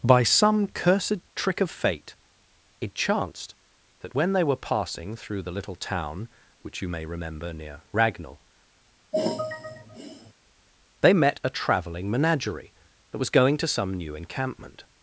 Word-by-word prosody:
"By 125 0 +8
some 210 - +6
cursed 195 +1 +2 0.2
trick 190 0 -1
of 190 - +2
fate 75 - -3 0.6
it - - -7
chanced - - -1 0.5
that 125 - -10
when 160 +7 +2
they 190 -3 +3
were 140 -3 +2
passing 105 -3 -4
through 100 -3 -7
the 90 - -8
little 95 0 -7
town 90 +4 -5 0.3
which - - -9
you - - -4
may 85 -2 -6
remember 85 0 -8
near 75 -2 -12
Ragnall, 115 -2 0 2.6
they - - +10
met 150 -7 +4
a - - +1
travelling 90 +2 -1
menagerie 145 +4 0 0.4
that - - -7
was - - -1
going 135 +4 +5
to 165 - -1
some 95 -9 0
new 80 -5 -7
encampment. 130 +11 -8
105 Hz, 140 wpm, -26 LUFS, -, 2.6 s, they